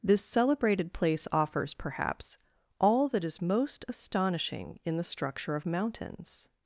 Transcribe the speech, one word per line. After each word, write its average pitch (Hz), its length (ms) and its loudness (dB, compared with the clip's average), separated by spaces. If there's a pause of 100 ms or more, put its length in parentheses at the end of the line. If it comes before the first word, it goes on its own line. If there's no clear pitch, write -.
This 202 220 4
celebrated 226 680 2
place 160 380 2
offers, 151 440 0
perhaps, - 640 -6 (400)
all 240 300 4
that 196 140 0
is 165 160 -4
most 214 480 0
astonishing 170 960 -2
in 165 140 -2
the 170 60 -2
structure - 520 -4
of 151 100 -6
mountains. - 800 -6 (180)